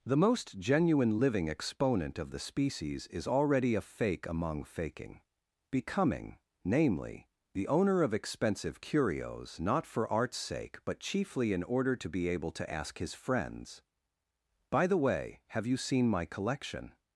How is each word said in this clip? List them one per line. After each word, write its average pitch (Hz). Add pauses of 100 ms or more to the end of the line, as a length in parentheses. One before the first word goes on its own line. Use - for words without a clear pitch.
The 127
most 202
genuine 131
living 104
exponent 80
of 71
the 69
species 80
is 87
already 131
a 98
fake -
among 82
faking: - (480)
becoming, 107 (240)
namely, 90 (240)
the 95
owner 190
of 135
expensive 101
curios 64
not 110
for -
art's 117
sake -
but 87
chiefly 135
in 90
order 127
to 98
be 87
able 82
to -
ask 76
his 85
friends: 65 (880)
"By 156
the 190
way, 87
have 110
you 127
seen 127
my 92
collection?" 98 (200)